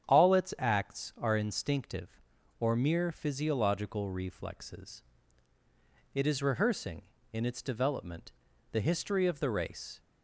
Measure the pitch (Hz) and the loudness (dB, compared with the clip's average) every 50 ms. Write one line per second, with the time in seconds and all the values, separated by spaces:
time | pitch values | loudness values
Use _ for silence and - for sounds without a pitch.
0 | _ - 139 147 175 185 190 185 180 - - - 135 120 107 101 101 _ - - | _ 6 8 8 8 8 6 4 2 -2 -6 0 2 2 4 2 0 _ -10 -14
1 | - - - - 151 113 110 107 107 107 - - - - 143 139 - _ - 90 | -14 -14 -10 -2 0 2 2 2 0 -2 -4 -4 -2 -2 -2 -2 -2 _ -8 -8
2 | 90 - - - - _ _ _ _ _ _ _ 117 113 117 117 127 151 165 170 | -8 -10 -18 -20 -20 _ _ _ _ _ _ _ 0 0 2 2 2 2 2 0
3 | 175 175 160 - - 147 139 131 151 156 147 131 110 101 101 95 104 - - 104 | 0 -2 -4 -4 -4 -4 -2 -2 -2 0 2 2 2 2 2 0 -2 -4 -2 -4
4 | 101 98 92 92 92 92 - - - 90 85 - - - - - 90 - - - | -4 -2 -2 -2 -4 -4 -6 -8 -10 -10 -10 -10 -14 -14 -14 -14 -14 -16 -18 -20
5 | _ _ _ _ _ _ _ _ _ _ _ _ _ _ _ _ _ _ _ _ | _ _ _ _ _ _ _ _ _ _ _ _ _ _ _ _ _ _ _ _
6 | _ _ _ 139 135 147 147 139 143 139 123 107 196 247 208 - - 98 82 82 | _ _ _ 0 0 0 0 0 0 0 2 2 2 0 0 -2 -4 -8 -8 -8
7 | - _ _ _ _ _ - 113 117 123 120 - - - 120 110 127 143 139 107 | -14 _ _ _ _ _ -4 -2 -2 -2 -4 -4 -6 -6 -2 0 0 0 0 -4
8 | 92 87 85 82 - - _ _ _ _ _ _ _ _ - 110 101 143 175 - | -8 -8 -10 -10 -12 -18 _ _ _ _ _ _ _ _ -2 0 0 2 0 0
9 | - - 202 190 185 180 160 - 156 131 107 95 82 - - - - - - - | -2 -2 0 2 2 0 0 0 -2 0 0 0 -2 -2 -6 -12 -14 -14 -16 -18
10 | _ _ _ _ | _ _ _ _